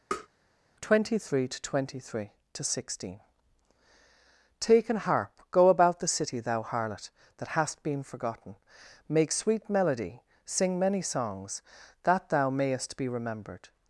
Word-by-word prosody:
Twenty 215 Hz, 0 st, +3 dB
three 135 Hz, -9 st, -1 dB
to -, -, -8 dB
twenty 135 Hz, -2 st, -3 dB
three 110 Hz, -5 st, -8 dB, 0.2 s
to -, -, -8 dB
sixteen 90 Hz, +3 st, -4 dB, 1.4 s
Take 225 Hz, -1 st, +6 dB
an 240 Hz, -, +1 dB
harp, 195 Hz, -, -1 dB
go 180 Hz, 0 st, +8 dB
about 175 Hz, -1 st, +6 dB
the 180 Hz, -, -4 dB
city, 150 Hz, -7 st, 0 dB
thou 115 Hz, 0 st, -2 dB
harlot 110 Hz, -2 st, -5 dB, 0.3 s
that -, -, -9 dB
hast 160 Hz, -2 st, -1 dB
been 140 Hz, -3 st, -4 dB
forgotten; 115 Hz, -3 st, -8 dB, 0.5 s
make 155 Hz, 0 st, +3 dB
sweet 215 Hz, +5 st, 0 dB
melody, 140 Hz, -, 0 dB, 0.2 s
sing 185 Hz, -1 st, +1 dB
many 190 Hz, +1 st, +2 dB
songs, 105 Hz, -, -4 dB, 0.4 s
that 180 Hz, +1 st, +2 dB
thou 140 Hz, -4 st, +2 dB
mayest 135 Hz, -1 st, -2 dB
be 135 Hz, -2 st, -3 dB
remembered. 110 Hz, -7 st, -8 dB
140 Hz, 135 wpm, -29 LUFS, 120-185 Hz, 1.4 s, go